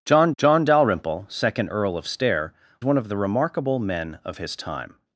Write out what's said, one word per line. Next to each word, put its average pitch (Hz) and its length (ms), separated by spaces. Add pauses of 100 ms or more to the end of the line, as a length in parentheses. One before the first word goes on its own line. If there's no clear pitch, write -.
John 160 320
john 151 260
Dalrymple, 104 640
second 113 420
Earl 101 260
of 80 120
Stair, 80 460 (300)
one 139 140
of 113 100
the 101 100
remarkable 131 640
men 85 460
of 87 140
his 82 160
time. 65 420 (180)